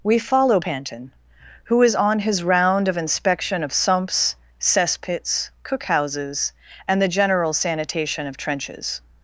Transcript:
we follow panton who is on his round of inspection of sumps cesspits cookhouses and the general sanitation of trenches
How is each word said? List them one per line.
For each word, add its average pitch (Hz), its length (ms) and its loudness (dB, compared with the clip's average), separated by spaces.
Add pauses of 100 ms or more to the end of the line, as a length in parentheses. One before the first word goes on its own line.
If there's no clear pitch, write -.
we 220 140 4
follow 247 420 4
panton 135 540 -4 (540)
who 240 180 4
is 233 120 6
on 208 240 2
his 202 220 0
round 185 460 4
of 180 100 0
inspection 175 640 -2
of 143 100 -6
sumps - 600 0 (240)
cesspits - 920 -2 (140)
cookhouses 143 920 -2 (340)
and 190 140 2
the 196 60 4
general 180 460 2
sanitation 156 720 -4
of 139 120 -8
trenches - 640 -6 (220)